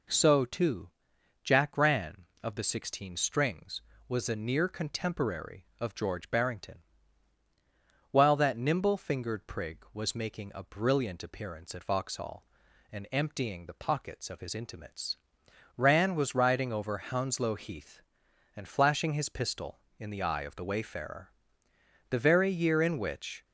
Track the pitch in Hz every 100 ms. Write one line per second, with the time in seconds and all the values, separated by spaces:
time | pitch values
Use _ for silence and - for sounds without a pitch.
0 | - - 160 143 127 - 175 98 82 _
1 | _ _ _ _ - 135 147 - 151 131
2 | 78 92 87 _ 113 107 104 117 - -
3 | 95 87 - - 139 87 - - - -
4 | - 123 113 107 110 135 180 - 156 -
5 | 180 175 123 82 - 98 _ _ 117 -
6 | 101 87 - 117 123 110 - 85 _ _
7 | _ _ _ _ _ _ _ _ _ _
8 | _ 135 147 147 147 113 131 175 196 202
9 | - 135 117 110 - - 82 80 - 104
10 | 107 117 113 - 101 - 95 98 117 139
11 | 113 87 85 - 104 80 85 90 - 95
12 | - - - - _ _ _ _ _ 104
13 | 98 131 151 - 120 87 85 - - 143
14 | - - - 87 90 110 117 87 80 -
15 | - - _ _ _ - - - 131 156
16 | 190 170 139 127 123 127 127 107 104 101
17 | - 127 131 127 117 104 - 80 - -
18 | _ _ _ _ _ - 98 - 139 151
19 | 160 147 - - 120 - 80 - _ _
20 | 107 101 90 73 71 - 90 104 110 85
21 | 76 90 98 _ _ _ _ _ _ _
22 | _ 123 131 175 190 180 165 156 165 151
23 | 90 73 - - _